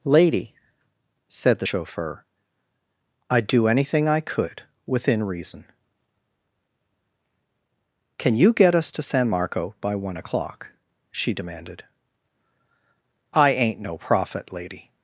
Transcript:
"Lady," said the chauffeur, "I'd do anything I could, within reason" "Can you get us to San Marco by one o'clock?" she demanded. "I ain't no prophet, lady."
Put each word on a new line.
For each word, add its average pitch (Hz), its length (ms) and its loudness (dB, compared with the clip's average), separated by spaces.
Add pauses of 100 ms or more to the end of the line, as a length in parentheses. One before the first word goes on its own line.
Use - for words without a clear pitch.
"Lady," 143 520 2 (720)
said - 320 0
the 95 80 -4
chauffeur, 85 640 -6 (1040)
"I'd 120 160 2
do 117 200 4
anything 143 400 2
I 156 140 2
could, - 420 -6 (220)
within 123 380 0
reason" 92 440 -8 (2500)
"Can 113 180 0
you 190 160 6
get 180 220 6
us 165 160 0
to - 120 -6
San 123 280 0
Marco 90 520 -2
by 104 140 -2
one 98 220 -6
o'clock?" - 560 -8 (400)
she - 200 -4
demanded. 87 520 -10 (1500)
"I 143 200 4
ain't 113 260 0
no 87 180 -8
prophet, - 560 -2
lady." 90 380 -12 (140)